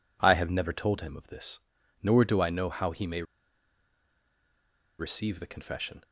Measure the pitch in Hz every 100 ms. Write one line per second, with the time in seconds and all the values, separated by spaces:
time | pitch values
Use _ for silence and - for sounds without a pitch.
0 | _ _ 92 87 85 92 85 85 104 101
1 | 80 69 - - - - _ _ _ _
2 | 98 120 117 101 85 87 92 - 90 82
3 | 90 85 85 _ _ _ _ _ _ _
4 | _ _ _ _ _ _ _ _ _ -
5 | 80 - 107 92 - - - - - -
6 | _